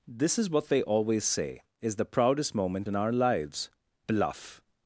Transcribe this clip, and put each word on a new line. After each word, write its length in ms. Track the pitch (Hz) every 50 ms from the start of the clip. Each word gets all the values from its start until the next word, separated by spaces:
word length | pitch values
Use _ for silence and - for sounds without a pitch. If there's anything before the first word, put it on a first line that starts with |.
| _
"This 320 | - 120 113 143 165 - -
is 100 | 226 185
what 200 | 156 151 - -
they 140 | 143 131 -
always 420 | - 107 110 110 113 110 107 -
say 360 | - - 104 80 69 64 - _ _ _ _
is 140 | - 113 101
the 100 | 101 107
proudest 480 | - - 131 120 123 139 147 147 - -
moment 340 | 107 95 92 92 95 101
in 80 | 104 101
our 180 | 101 104 113
lives, 580 | 120 123 123 123 117 85 76 71 71 - - - _ _ _ _ _ _ _
Bluff!" 560 | - 113 104 95 73 - - - - - - _ _ _ _ _